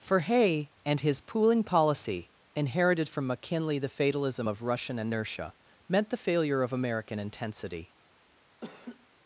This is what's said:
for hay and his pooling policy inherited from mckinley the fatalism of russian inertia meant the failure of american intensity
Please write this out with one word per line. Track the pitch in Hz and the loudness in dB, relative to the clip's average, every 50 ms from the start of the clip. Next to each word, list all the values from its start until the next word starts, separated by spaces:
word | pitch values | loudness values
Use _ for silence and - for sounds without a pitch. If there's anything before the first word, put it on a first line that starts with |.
for | - - 196 185 | 0 2 2 2
hay | 147 175 233 247 226 190 160 151 147 - _ _ _ | 2 4 4 4 6 4 4 0 -2 -6 _ _ _
and | 147 147 143 | 0 0 2
his | - 151 139 - | 2 0 0 0
pooling | _ - - 226 214 226 233 233 214 | _ -4 0 4 4 4 4 4 2
policy | - 180 165 156 151 147 - - 117 98 87 85 _ _ _ _ _ _ | 4 4 4 6 4 2 0 -2 -4 -4 -4 -6 _ _ _ _ _ _
inherited | 151 147 131 117 175 175 180 180 160 160 | -2 -2 0 2 2 4 4 4 2 0
from | - - 151 139 | -4 -4 -4 -2
mckinley | 131 127 - - - 175 160 160 156 147 | -2 -4 -6 -4 -4 -4 -2 -2 -2 -2
the | 139 135 131 - | -2 -4 -6 -2
fatalism | - 143 143 143 143 139 135 120 - 117 | 0 0 0 2 0 -2 -2 -2 -2 -2
of | 110 104 107 | -2 -2 -2
russian | 117 120 120 120 - - 127 | -2 -2 -2 -2 -4 -6 -6
inertia | 117 110 113 113 110 110 - - - 82 78 - _ _ _ _ _ _ - | -4 -2 -2 -2 -2 -4 -6 -6 -8 -10 -10 -12 _ _ _ _ _ _ 0
meant | 180 202 214 - | 0 0 0 0
the | - - | -6 -4
failure | - - 170 175 160 147 139 135 131 | -2 0 0 2 2 2 2 0 0
of | 120 131 | 0 0
american | 127 127 123 113 110 107 - 113 | -2 -2 0 -2 -4 -4 -4 -6
intensity | 107 101 104 - - 120 107 104 - - 95 87 82 82 _ _ _ _ _ _ _ _ _ _ _ _ _ _ _ - - - - - 240 - _ _ _ _ _ _ | -6 -6 -6 -6 -6 -8 -8 -6 -8 -10 -8 -8 -10 -12 _ _ _ _ _ _ _ _ _ _ _ _ _ _ _ -16 -16 -16 -16 -18 -18 -18 _ _ _ _ _ _